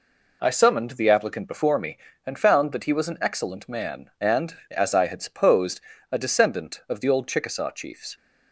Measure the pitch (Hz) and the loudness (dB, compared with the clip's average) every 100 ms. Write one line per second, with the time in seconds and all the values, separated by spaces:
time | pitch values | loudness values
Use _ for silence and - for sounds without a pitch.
0 | _ _ _ _ 127 - - 131 120 127 | _ _ _ _ -4 4 4 4 -6 0
1 | 107 104 110 107 95 - 151 143 80 - | 4 4 2 -8 -10 -2 0 0 -4 -12
2 | - _ - 135 214 156 147 139 147 147 | -20 _ -12 2 4 4 2 -4 -2 -2
3 | 156 - 208 - 98 95 - 117 90 67 | -2 -4 -6 -4 -8 -8 -10 -8 -6 -8
4 | 71 _ 104 120 160 - _ - 98 95 | -16 _ 0 0 -2 -10 _ -2 2 2
5 | 90 90 - - 196 110 90 - - - | 2 -4 -12 2 4 4 2 -6 -16 -20
6 | _ 131 131 - 208 95 78 - _ 110 | _ -6 -2 2 2 0 -10 -18 _ -4
7 | 131 131 127 156 117 - 73 - 71 52 | 0 0 0 -6 -6 -6 -6 -8 -14 -14
8 | - - _ _ _ | -16 -18 _ _ _